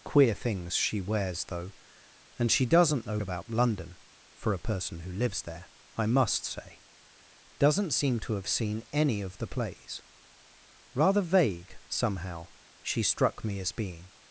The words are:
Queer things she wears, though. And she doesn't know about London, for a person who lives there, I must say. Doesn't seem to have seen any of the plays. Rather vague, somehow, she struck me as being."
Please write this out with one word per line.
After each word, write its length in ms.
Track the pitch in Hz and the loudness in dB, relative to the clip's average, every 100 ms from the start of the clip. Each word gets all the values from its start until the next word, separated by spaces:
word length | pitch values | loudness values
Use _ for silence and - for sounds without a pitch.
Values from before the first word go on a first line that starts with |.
Queer 300 | - 143 127 | 4 6 6
things 420 | 104 120 98 87 | 4 -2 -2 -4
she 260 | - - 104 | -2 -2 -2
wears, 440 | 92 107 95 87 | -2 -2 -2 -4
though. 280 | - 87 92 - - - - - - - | -6 -6 -8 -12 -20 -20 -20 -20 -20 -2
And 120 | 117 | 0
she 140 | - | 2
doesn't 400 | 123 165 170 143 | 4 6 6 2
know 160 | 101 107 | -2 -4
about 300 | 95 90 92 | -2 -6 -2
London, 460 | 113 123 98 82 85 - - - | 2 2 2 -6 -14 -20 -20 -20
for 200 | - 113 | -4 -2
a 60 | 95 | 0
person 420 | - 95 - 82 | 0 -2 -4 -8
who 100 | 87 | -6
lives 320 | 92 120 - | -2 -2 -2
there, 280 | - 82 - - - - | -10 -12 -14 -20 -12 -2
I 100 | 107 | 2
must 380 | 131 120 - | 2 2 0
say. 380 | - - - - - - - - - - - - | -4 -10 -12 -20 -20 -20 -20 -20 -20 -20 -20 2
Doesn't 320 | 143 151 190 | 4 4 0
seem 280 | - 139 117 | 0 0 0
to 140 | - | 0
have 120 | 101 92 | -2 -2
seen 360 | - 107 110 - | -2 -2 -2 -2
any 280 | 147 151 104 | 0 2 2
of 180 | 95 - | -4 -6
the 80 | 107 | -4
plays. 560 | - 107 - - - - - - - - - - - - | -2 -4 -6 -14 -14 -14 -20 -20 -20 -20 -20 -20 -20 -8
Rather 280 | 120 170 196 | 2 4 4
vague, 560 | 175 185 127 87 87 - - | 4 4 4 0 -8 -16 -8
somehow, 600 | - 113 95 92 85 85 - - - | -2 0 0 -4 -8 -10 -18 -20 -12
she 220 | - 117 | -6 -2
struck 400 | 107 - 123 - | -2 2 0 0
me 160 | 110 101 | -4 -4
as 140 | 92 | -4
being." 380 | - 101 85 92 - - | -4 -6 -6 -16 -20 -20